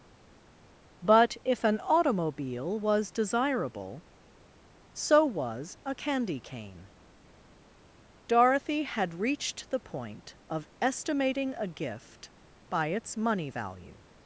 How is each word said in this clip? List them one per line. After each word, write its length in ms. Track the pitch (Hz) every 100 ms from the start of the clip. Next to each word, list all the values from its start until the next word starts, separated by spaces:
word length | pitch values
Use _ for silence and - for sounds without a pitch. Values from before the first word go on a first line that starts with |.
| - - - - - - - - - -
But 300 | 180 220 233 -
if 220 | 262 247
an 160 | 220 214
automobile 960 | - 320 320 196 160 147 135 120 147 214
was 320 | 214 208 208
desirable, 920 | - 208 233 277 254 143 104 95 131 - - - - - - - - -
so 320 | - - 302
was 500 | 311 190 123 113 160 -
a 120 | 269
candy 440 | 269 - 262 220 135
cane. 520 | - 120 104 92 95 - - - - - - - - - - - - - -
Dorothy 560 | 233 247 277 - 302
had 320 | 277 226 180
reached 560 | 170 226 285 - - -
the 80 | 254
point 580 | - 143 113 113 - - -
of 180 | 160 151 -
estimating 720 | 254 254 - 285 269 262 269
a 140 | - 202
gift 640 | 160 143 107 - - - - - - -
by 200 | 175 156
its 280 | 202 - 220
money 320 | 226 202 147
value. 580 | 123 101 92 - - - -